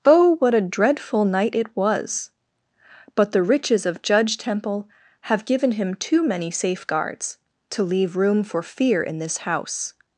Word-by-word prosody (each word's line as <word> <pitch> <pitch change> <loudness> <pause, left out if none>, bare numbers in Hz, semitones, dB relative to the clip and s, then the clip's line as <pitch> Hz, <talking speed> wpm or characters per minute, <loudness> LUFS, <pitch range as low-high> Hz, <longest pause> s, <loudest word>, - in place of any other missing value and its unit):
Oh, 335 +4 +8
what 250 -2 +4
a 225 - +5
dreadful 210 +4 +1
night 195 +3 +1
it 225 0 -2
was! 205 +2 -1 0.8
But 210 -1 +2
the 195 -3 +4
riches 230 -3 +2
of 175 -1 -3
Judge 220 +1 +3
Temple 210 -2 -4 0.4
have 220 -1 -1
given 265 -1 +1
him 195 -4 -3
too 325 +10 +1
many 175 - -2
safeguards, 185 +1 -3 0.3
to 210 - -1
leave 185 0 -1
room 200 +3 +2
for 170 -5 -4
fear 255 +6 0
in 160 - -6
this 160 0 -3
house." - - -4
210 Hz, 160 wpm, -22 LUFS, 190-230 Hz, 0.8 s, Oh